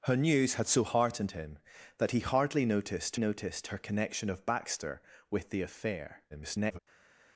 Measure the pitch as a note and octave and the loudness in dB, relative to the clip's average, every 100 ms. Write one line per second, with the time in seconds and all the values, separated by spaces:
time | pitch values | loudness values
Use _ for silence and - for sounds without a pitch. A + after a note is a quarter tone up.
0 | - B2+ D#3+ C#3+ C3 - A2 C3+ A2 A#2+ | 2 4 4 6 4 2 2 4 4 4
1 | A#2 - G2+ F2 D2+ D2+ - - - - | 2 0 -4 -4 -10 -12 -20 -20 -20 -2
2 | A2 A#2+ - C3 C#3+ D3+ A#2+ G#2 - F#2 | 2 2 2 2 2 2 4 2 0 -4
3 | - - G#2+ G2+ F#2 - - G#2 - G#2 | -2 0 0 0 -6 -6 -8 -10 -4 -2
4 | G#2+ - G#2+ F2+ - A#2+ - - D#2 C2+ | -2 -2 -4 -4 -2 -2 -2 -6 -6 -8
5 | - - _ G2+ - G2+ E2+ - A2 F2+ | -14 -20 _ -4 -2 -4 -4 -4 -4 -4
6 | D2 - _ D2+ D2+ G#2 G#2+ F2+ _ _ | -8 -16 _ -12 -6 -2 -2 -2 _ _
7 | _ _ _ | _ _ _